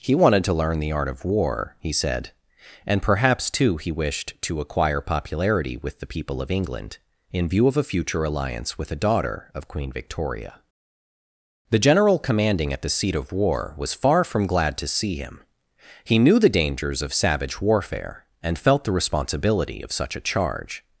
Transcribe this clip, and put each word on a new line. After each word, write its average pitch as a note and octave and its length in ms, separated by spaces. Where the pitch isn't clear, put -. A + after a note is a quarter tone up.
He C3 140
wanted B2 300
to F#2+ 80
learn D#2+ 260
the D#2 120
art D2 160
of C2 160
war, D2+ 560
he D#2 140
said, B1+ 380
and G2+ 160
perhaps B2 480
too G#2+ 260
he E2+ 140
wished D2+ 500
to D#2+ 180
acquire D2 400
popularity D#2 760
with C2+ 220
the - 80
people C#2 340
of C2+ 80
England, C2+ 480
in F2 160
view G2 200
of C3+ 100
a D3 60
future E2 400
alliance C#2 560
with D2+ 120
a D2 120
daughter G2+ 500
of - 140
Queen C#2 240
Victoria. A#1+ 640
The A2+ 160
general F#3+ 320
commanding G#2 560
at - 80
the D#2+ 80
seat - 240
of D2 180
war F#2 460
was C#2 160
far D#3+ 300
from G#2 240
glad D#2+ 320
to D2 80
see F2+ 300
him. - 240
He A#2 140
knew C#3+ 220
the A2 180
dangers C#2+ 460
of C#2 100
savage C#2+ 480
warfare, F#2+ 640
and E2 160
felt C#3 280
the A2 60
responsibility D#2+ 920
of - 80
such - 240
a - 60
charge. G1+ 600